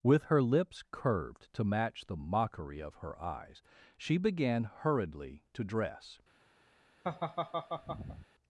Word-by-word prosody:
With 140 +4 +8
her 150 -3 +7
lips 150 +9 +3
curved - - -1
to - - 0
match 110 +2 +1
the 95 - -6
mockery 80 -3 -1
of 75 -1 -10
her - - -10
eyes, - - -7 0.4
she 155 - +2
began 150 - +3
hurriedly 75 - -1
to 120 - -3
dress. 110 +1 -3
115 Hz, 115 wpm, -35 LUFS, -, 0.4 s, With